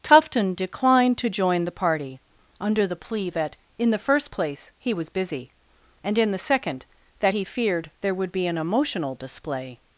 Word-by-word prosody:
Tufton 290 -11 +7
declined 250 +6 +4
to 240 - +1
join 180 -3 +1
the 175 - -4
party, 155 -8 -1 0.4
under 210 +1 +2
the 180 - -4
plea 200 +1 -4
that, 160 -3 -3 0.2
in 235 0 +3
the 215 - +1
first 285 +5 +2
place, 145 -2 -5
he 245 -2 -2
was 165 -5 -5
busy; 160 -10 -5 0.5
and 205 +3 -1
in 225 -2 +4
the 190 -2 -3
second, 170 - 0 0.3
that 195 -1 +3
he 200 -2 -1
feared 180 -8 -1
there 195 -1 0
would 190 -1 -3
be 185 -1 -1
an 170 -1 -1
emotional 170 - 0
display. 130 -1 -7
190 Hz, 180 wpm, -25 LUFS, 165-225 Hz, 0.5 s, Tufton